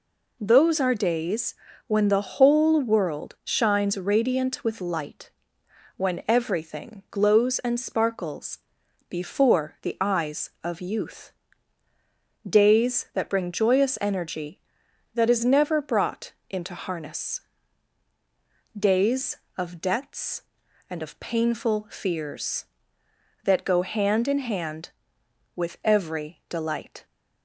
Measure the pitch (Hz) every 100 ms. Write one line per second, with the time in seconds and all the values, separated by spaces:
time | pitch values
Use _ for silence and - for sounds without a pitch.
0 | _ _ _ _ 202 240 330 311 254 233
1 | 185 165 165 220 - - - - _ 214
2 | 208 196 202 - 277 302 311 311 240 214
3 | 185 151 - - - - 220 202 202 202
4 | 185 208 233 254 262 - 226 220 175 165
5 | 147 - - _ _ _ _ _ - -
6 | 185 175 - 240 233 180 160 147 - 196
7 | _ 202 208 214 247 247 233 240 - -
8 | 226 233 160 143 - - _ _ _ _
9 | _ 175 180 - 269 180 151 _ 180 -
10 | 202 185 156 151 - _ 175 170 180 214
11 | 165 - - _ _ _ _ _ _ _
12 | _ _ _ _ 185 208 208 220 247 -
13 | - - - 196 175 - 220 262 269 -
14 | 202 196 165 165 151 - _ _ _ _
15 | _ 233 233 233 233 277 294 311 294 214
16 | 170 - - _ _ 185 170 175 - 175
17 | 156 - - - _ _ _ _ _ _
18 | _ _ _ _ _ _ _ 208 196 185
19 | 208 262 - - _ - 175 175 185 226
20 | 285 - - - _ _ _ _ _ 175
21 | 156 - - 233 233 226 233 214 208 -
22 | 190 165 151 131 - - - _ _ _
23 | _ _ _ _ - 185 - 180 180 214
24 | 202 220 240 285 247 196 165 156 170 _
25 | _ _ _ _ _ - 170 - 220 214
26 | 165 160 151 - _ 165 160 151 - -
27 | _ _ _ _